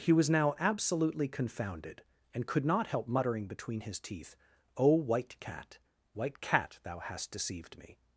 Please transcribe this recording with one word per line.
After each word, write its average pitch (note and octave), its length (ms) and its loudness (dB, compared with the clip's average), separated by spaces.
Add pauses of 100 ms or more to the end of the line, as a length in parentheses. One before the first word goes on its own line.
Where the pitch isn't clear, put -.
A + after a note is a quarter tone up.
He - 100 4
was D#3+ 200 6
now D3+ 280 4
absolutely D#3+ 680 0
confounded, F#2+ 720 -6 (300)
and B2 140 -4
could C3+ 180 0
not F#3+ 220 2
help A#2 200 -2
muttering A#2 400 0
between G#2+ 360 -6
his G2+ 180 -8
teeth, - 340 -12 (420)
"O C#3+ 180 8
white B2 460 0
cat, - 400 -12 (340)
white A#2+ 260 -6
cat, - 440 0
thou F2 160 -10
hast - 320 -10
deceived F2 480 -8
me!" - 180 -20 (180)